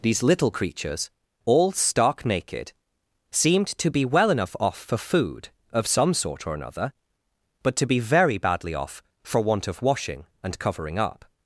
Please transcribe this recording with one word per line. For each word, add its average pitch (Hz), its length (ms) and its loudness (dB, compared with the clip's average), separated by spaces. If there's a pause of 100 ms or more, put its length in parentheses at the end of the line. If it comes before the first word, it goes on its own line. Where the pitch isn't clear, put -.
These 113 220 0
little 143 260 4
creatures, - 640 -6 (340)
all 165 260 6
stark - 540 0
naked, 87 480 -4 (560)
seemed 185 380 2 (100)
to 170 140 0
be 139 120 0
well 170 280 4
enough 107 280 0
off 101 180 0
for - 200 -4
food, 92 520 -2 (220)
of 113 160 -2
some 160 280 2
sort - 320 -4
or 78 80 -4
another, 76 380 -6 (680)
but 131 140 0
to 139 100 0
be 123 140 2
very 127 400 2
badly 87 340 -2
off 69 300 -8 (200)
for - 180 0
want 107 260 0
of 92 140 -8
washing 101 440 -2 (180)
and 92 140 -6
covering 82 400 -4
up. - 280 -4 (200)